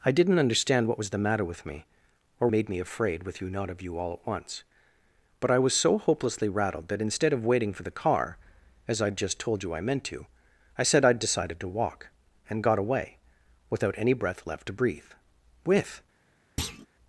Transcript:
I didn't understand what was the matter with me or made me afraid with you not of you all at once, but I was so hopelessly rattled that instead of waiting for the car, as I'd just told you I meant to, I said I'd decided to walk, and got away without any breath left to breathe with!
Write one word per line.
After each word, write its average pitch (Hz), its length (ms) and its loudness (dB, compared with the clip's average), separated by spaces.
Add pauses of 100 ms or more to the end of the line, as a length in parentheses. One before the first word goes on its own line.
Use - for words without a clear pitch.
I 131 80 4
didn't 175 280 6
understand 123 480 4
what 113 100 0
was 107 140 -6
the 104 60 -2
matter 104 280 2
with 85 200 -10
me 78 200 -10 (540)
or 123 120 4
made 110 160 2
me 95 100 -4
afraid 90 460 -2
with 92 160 -10
you 92 100 -6
not 95 200 -6
of 92 120 -12
you 85 160 -8
all 87 140 -4
at - 180 -10
once, - 340 -8 (760)
but 127 100 0
I 123 80 6
was 131 160 4
so 175 240 4
hopelessly - 520 0
rattled 90 400 -2
that 101 100 -4
instead 110 320 0
of 117 140 -2
waiting 117 260 2
for 90 120 -12
the 92 80 -8
car, 120 440 0 (500)
as 110 160 -2
I'd 101 140 0
just - 240 -4
told 104 240 -2
you 85 100 -6
I 80 60 -4
meant 127 260 -4
to, 67 200 -12 (520)
I 127 60 0
said 135 220 4
I'd 123 140 6
decided 90 420 -2
to 95 60 -6
walk, 98 420 -4 (400)
and 110 140 -4
got 110 140 4
away 104 380 -2 (540)
without 98 260 -2
any 113 160 2
breath 104 340 -2
left 78 200 -8
to 98 80 -6
breathe 107 340 -2 (560)
with! - 380 0 (1080)